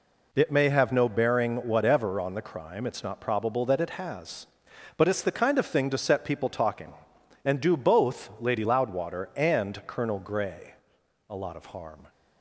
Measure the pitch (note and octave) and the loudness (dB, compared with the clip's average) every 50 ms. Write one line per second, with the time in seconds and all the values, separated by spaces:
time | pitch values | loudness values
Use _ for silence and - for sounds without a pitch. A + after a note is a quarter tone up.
0 | _ _ _ _ _ _ _ C3 D3+ - C#3+ C#3+ D3 C#3+ C#3 C#3+ B2+ A#2 B2+ B2+ | _ _ _ _ _ _ _ 2 2 4 4 4 4 4 4 4 4 4 4 2
1 | B2 A#2 G2+ A2+ A2+ A#2+ B2 B2 A#2+ A#2+ A#2 A#2+ A#2+ A#2 A2 A2 G#2 A#2 C#3+ C3+ | 2 4 2 2 2 4 4 2 2 0 -2 -4 -2 0 0 2 4 4 4 4
2 | A2+ G2 F#2 G2 F2+ F#2 F#2 G#2+ - - - F2+ D#2+ D#2+ F2 G2+ B2 A#2+ - - | 2 -2 -2 -2 -4 -4 -6 -8 -10 -8 -12 -12 -12 -10 -10 -6 -6 -6 -6 -6
3 | - G2+ G2 - - - G#2+ G#2 G#2 A2+ G#2+ B2 B2 A#2+ C3+ C#3 E3 - - - | -8 -8 -10 -6 -4 -2 -2 0 -2 -2 -2 -2 0 0 0 0 0 -6 -6 -10
4 | F#3+ E3+ A#2+ F2+ E2+ - - - - _ _ _ _ _ - - - - - - | -8 -8 -10 -12 -12 -14 -16 -16 -18 _ _ _ _ _ -20 -20 -20 -20 2 2
5 | D#3+ E3+ F#3+ - - F3+ - - A3+ C4+ C#4+ C#4 - - - D3 C3 C#3 C3+ B2+ | 4 4 4 0 -2 -2 0 2 0 2 2 0 -2 0 0 0 0 0 -2 -2
6 | - - D3+ C#3+ - - D3 - C3+ B2 - - A2+ G#2 F#2+ - D#2+ - - - | 2 2 2 2 2 -4 -4 -2 -2 -6 -2 0 0 0 0 -4 -16 -18 -18 -20
7 | - _ _ _ _ _ _ _ _ C#3 C#3 C3+ A#2+ F3 F3 D3 A2+ E3+ A3+ A#3+ | -20 _ _ _ _ _ _ _ _ -2 0 2 2 2 2 4 4 4 6 6
8 | D3+ A#2+ B2+ - - - G2+ A2 A#2 B2 B2 G#2+ G#2+ G#2+ A#2+ C3 C3+ A2+ F2+ F2+ | 4 2 -2 -6 -14 -18 -14 -4 0 0 0 2 2 2 2 2 2 0 -2 -6
9 | E2+ E2+ E2+ F2+ F#2+ - - - D3 E3+ E3 B2 G2+ G2 G2+ - - - - - | -6 -6 -6 -8 -8 -8 -4 0 0 2 2 2 0 -2 -6 -10 -12 -10 -6 -4
10 | A#2+ A2+ G#2 G2 F2+ G#2 G#2 G#2 G2+ F#2 E2 - - - - _ _ _ _ _ | -2 -2 -2 -4 -6 -4 -4 -2 -2 -4 -6 -12 -18 -20 -20 _ _ _ _ _
11 | _ _ _ _ _ _ G#2+ F#2+ G2 F2 D#2+ D#2+ - - - F#2+ E2 D#2 D#2 D2+ | _ _ _ _ _ _ -10 -8 -8 -8 -10 -12 -16 -14 -14 -14 -14 -14 -16 -18
12 | - - _ _ _ _ _ _ | -20 -20 _ _ _ _ _ _